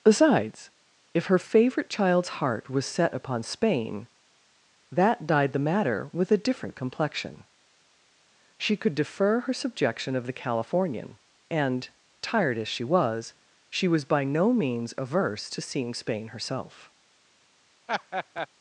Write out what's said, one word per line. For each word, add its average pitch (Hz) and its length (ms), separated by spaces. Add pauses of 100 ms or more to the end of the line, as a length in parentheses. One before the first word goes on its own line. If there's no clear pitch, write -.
Besides, 208 680 (420)
if 170 140
her 190 100
favorite 240 520
child's 180 500
heart 123 300
was 131 180
set - 260
upon 123 320
Spain, 120 640 (840)
that 175 360
dyed 143 260
the 135 80
matter 143 540
with 175 180
a 214 60
different - 360
complexion; 127 720 (1120)
she - 220
could 165 160
defer 202 480
her 262 100
subjection 135 640
of 120 100
the 127 60
Californian, 123 840 (320)
and, 131 400 (320)
tired 151 360
as 110 120
she - 140
was, 117 500 (360)
she 185 200
was 160 160
by 143 180
no 160 300
means 123 440
averse 131 520
to - 100
seeing 120 340
Spain 110 340
herself. - 680 (1700)